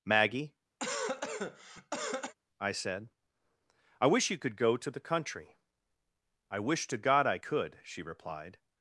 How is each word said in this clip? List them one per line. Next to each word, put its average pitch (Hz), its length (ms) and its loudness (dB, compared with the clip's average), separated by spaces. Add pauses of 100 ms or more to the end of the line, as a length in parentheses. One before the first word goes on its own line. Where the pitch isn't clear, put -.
"Maggie," 110 520 4 (2000)
I 101 120 -2
said, 101 380 -6 (920)
"I 123 60 6
wish - 240 4
you 175 80 -2
could 113 180 -4
go 117 220 4
to - 120 -6
the - 120 -12
country." - 560 -4 (920)
"I 101 80 -2
wish 131 300 0
to 131 80 -2
God 135 300 4
I 107 120 2
could," 95 460 -4
she - 220 -12
replied. 80 560 -10 (200)